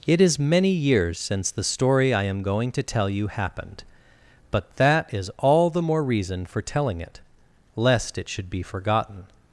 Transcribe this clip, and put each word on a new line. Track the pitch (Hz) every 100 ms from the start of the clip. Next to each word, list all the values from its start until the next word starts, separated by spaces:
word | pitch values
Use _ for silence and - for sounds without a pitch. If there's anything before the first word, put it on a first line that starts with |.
| -
It | 170
is | 185 143
many | 143 175 190
years | 180 143 120 85 85
since | - 98 92
the | -
story | 95 - 131 135 131
I | 110
am | 101 98
going | 98 101 123
to | 139
tell | - 117 98
you | 101 104
happened, | - 92 - 85 101 - - _ _ _ _ _
but | 104 - -
that | 135 156 -
is | 104 95 -
all | 135 156 170
the | 170
more | 165 156
reason | 139 113 92 92 90
for | 110
telling | - 147 143 85
it, | 82 - - _ _ _ _
lest | - 120 117 - -
it | -
should | - 92
be | 95
forgotten. | 85 95 101 110 - 98 90 _ _